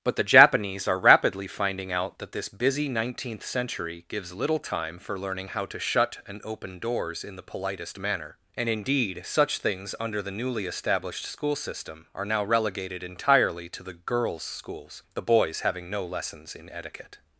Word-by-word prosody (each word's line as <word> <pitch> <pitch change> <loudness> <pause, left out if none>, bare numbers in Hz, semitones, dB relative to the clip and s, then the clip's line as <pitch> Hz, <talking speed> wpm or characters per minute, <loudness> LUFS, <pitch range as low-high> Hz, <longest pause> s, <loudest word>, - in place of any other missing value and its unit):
But - - 0
the - - +2
Japanese 100 -2 +8
are 95 - +2
rapidly 95 +1 +7
finding 95 -1 -3
out 90 +2 -2
that - - -11
this - - -5
busy 135 +7 0
nineteenth 120 -1 -4
century 85 -9 -4
gives 90 -3 -7
little 145 +11 0
time 80 - -5
for 95 +2 -7
learning 95 0 -5
how 100 0 -4
to - - -9
shut - - +1
and 100 +2 -11
open 95 -4 -9
doors 90 -5 -3
in 100 - -11
the 95 - -12
politest 95 +1 -7
manner, 95 -6 -4 0.2
and 120 - -1
indeed 110 -2 0
such - - +2
things 95 +1 -3
under 110 -2 -3
the 100 - -7
newly 115 +1 -3
established 90 - -2
school 145 0 -3
system 80 - -8
are 100 - -4
now 105 +1 0
relegated 100 -4 -1
entirely 90 -2 +3
to 90 - -10
the 95 0 -11
girls' 90 -1 -2
schools, - - -9
the - - -6
boys 115 -9 +3
having 90 0 -2
no 100 -3 -3
lessons 80 -3 -7
in - - -16
etiquette. - - -12
100 Hz, 180 wpm, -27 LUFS, 90-115 Hz, 0.2 s, Japanese